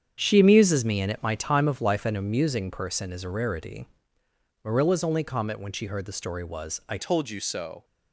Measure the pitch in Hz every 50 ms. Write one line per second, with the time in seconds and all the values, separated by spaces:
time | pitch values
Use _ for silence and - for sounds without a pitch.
0 | _ _ _ - - - 208 202 190 196 208 220 214 180 165 135 113 113 107 98
1 | 95 98 110 - - 110 110 - - - 147 143 147 147 135 - 117 104 101 104
2 | - 113 107 98 98 101 110 127 156 160 131 110 95 92 - - 98 87 - -
3 | 101 90 90 90 92 90 90 110 120 113 90 80 - - - 110 127 _ _ _
4 | _ _ _ _ _ _ _ _ _ _ _ _ _ 110 113 127 147 170 185 165
5 | 180 165 156 160 151 - 131 123 107 107 107 104 98 101 - - 110 92 104 101
6 | 95 101 98 - - 92 87 90 87 85 85 78 78 80 - - _ - 107 95
7 | - - 180 165 147 110 107 98 - - - 95 85 82 85 85 _ _ _ _
8 | _ _